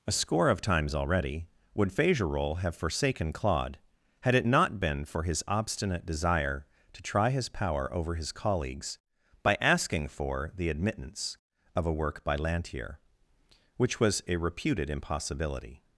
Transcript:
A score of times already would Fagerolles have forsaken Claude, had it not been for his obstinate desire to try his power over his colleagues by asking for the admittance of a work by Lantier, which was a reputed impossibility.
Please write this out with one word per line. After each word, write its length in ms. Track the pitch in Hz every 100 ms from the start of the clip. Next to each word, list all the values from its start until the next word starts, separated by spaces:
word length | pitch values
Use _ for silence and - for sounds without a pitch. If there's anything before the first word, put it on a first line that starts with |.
| -
A 40 |
score 380 | - - 156 165
of 120 | 98
times 340 | - 85 73
already 520 | 73 69 90 69 76 82 _ _
would 140 | - 98
Fagerolles 680 | - 160 156 85 71 73 82
have 160 | 92
forsaken 560 | - 82 - 139 - 80
Claude, 460 | - 107 78 64 - _ _ _ _
had 140 | 127
it 120 | 123
not 340 | 117 139 180 107
been 260 | 87 71
for 180 | 73 82
his 200 | 85 80 -
obstinate 580 | 104 110 - 101 87
desire 600 | 87 80 85 85 69 69 - _ _
to 100 | -
try 260 | - 104 113
his 180 | 135 117
power 440 | - 95 73 65
over 220 | 87 80
his 160 | 82 73
colleagues 680 | - 110 92 65 69 - - _ _ _ _
by 140 | 104 104
asking 460 | 127 175 - 87 71
for 440 | - 71 67 73
the 140 | 92 85
admittance 680 | 76 101 - 67 - - - _ _ _
of 100 | -
a 80 | 82
work 300 | 78 76 -
by 140 | - 73
Lantier, 600 | 80 85 - 65 57 76 _ _ _ _ _ _ _ -
which 220 | 123 -
was 240 | 110 92 -
a 100 | 87
reputed 520 | 82 - 156 110 71
impossibility. 920 | 71 - 73 - 69 78 67 62 67 _